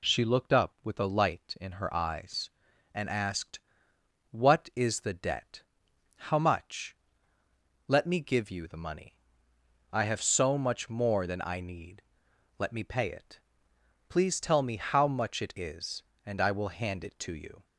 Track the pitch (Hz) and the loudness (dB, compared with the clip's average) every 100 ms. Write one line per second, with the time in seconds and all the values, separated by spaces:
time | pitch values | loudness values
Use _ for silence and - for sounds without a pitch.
0 | - - 113 127 - 131 92 _ 110 - | 0 2 4 2 4 4 4 _ -8 -2
1 | 98 101 98 85 - - 95 92 95 85 | 0 4 2 0 -14 -12 -10 -6 -4 -2
2 | 82 78 95 - - _ _ _ _ 104 | -2 -4 -8 -10 -10 _ _ _ _ -6
3 | 104 104 101 - - - _ _ _ _ | -4 -2 -2 -4 -8 -16 _ _ _ _
4 | _ _ _ 113 127 160 - - 120 107 | _ _ _ 4 6 6 2 -2 0 0
5 | 110 90 90 64 _ - _ _ _ _ | -4 -4 -4 -4 _ -20 _ _ _ _
6 | _ _ - 156 160 113 _ - - _ | _ _ 0 2 4 2 _ -12 -12 _
7 | _ _ _ _ _ _ _ _ - 135 | _ _ _ _ _ _ _ _ 2 2
8 | 170 175 143 127 107 92 82 85 80 76 | 4 -4 0 0 0 -8 -8 -10 -8 -10
9 | - _ _ _ _ _ _ _ _ 110 | -14 _ _ _ _ _ _ _ _ -2
10 | 107 110 - - 135 139 127 117 - 113 | 0 0 0 4 4 2 0 -2 -6 0
11 | 120 104 90 90 87 90 90 87 82 98 | 2 2 0 -4 -4 -4 -6 -10 -14 -18
12 | _ _ _ _ _ _ 101 113 - 127 | _ _ _ _ _ _ -4 -4 -4 -2
13 | 107 - _ - _ _ _ _ _ _ | -4 -6 _ -20 _ _ _ _ _ _
14 | _ 175 185 - - 156 127 107 - 143 | _ 2 2 0 2 2 4 -4 2 4
15 | 147 131 110 - 107 - 85 80 - - | 4 2 -2 -4 -6 -6 -8 -8 -10 -10
16 | _ _ - 98 98 101 101 87 110 98 | _ _ -8 0 2 2 -4 -4 -4 -4
17 | 98 _ - 80 - - _ | -8 _ -10 -8 -10 -16 _